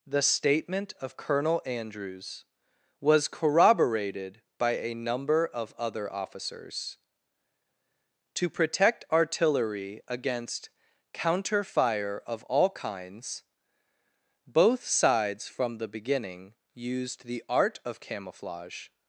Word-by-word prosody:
The 145 Hz, +1 st, 0 dB
statement 180 Hz, +9 st, +2 dB
of 130 Hz, 0 st, -9 dB
Colonel 155 Hz, +3 st, +1 dB
Andrews 105 Hz, -6 st, -7 dB, 0.5 s
was 155 Hz, +1 st, +5 dB
corroborated 110 Hz, -, +4 dB, 0.2 s
by 120 Hz, 0 st, +2 dB
a 115 Hz, 0 st, -3 dB
number 135 Hz, +8 st, +1 dB
of 115 Hz, -7 st, -7 dB
other 110 Hz, -3 st, -4 dB
officers. 100 Hz, -1 st, -7 dB, 1.4 s
To 175 Hz, -, +1 dB
protect 175 Hz, +8 st, +3 dB
artillery 135 Hz, -11 st, +1 dB
against 125 Hz, -1 st, -4 dB, 0.4 s
counter 195 Hz, +5 st, +1 dB
fire 105 Hz, -, 0 dB
of 115 Hz, -2 st, -6 dB
all 145 Hz, +9 st, +4 dB
kinds, 100 Hz, -, -8 dB, 1.0 s
both 245 Hz, +9 st, +5 dB
sides 105 Hz, -1 st, +3 dB
from 120 Hz, -3 st, -3 dB
the 110 Hz, 0 st, -5 dB
beginning 105 Hz, -4 st, -4 dB, 0.2 s
used 125 Hz, 0 st, -5 dB
the 120 Hz, 0 st, -6 dB
art -, -, +2 dB
of -, -, -7 dB
camouflage. 85 Hz, 0 st, -9 dB
120 Hz, 100 wpm, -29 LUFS, 105-155 Hz, 1.4 s, was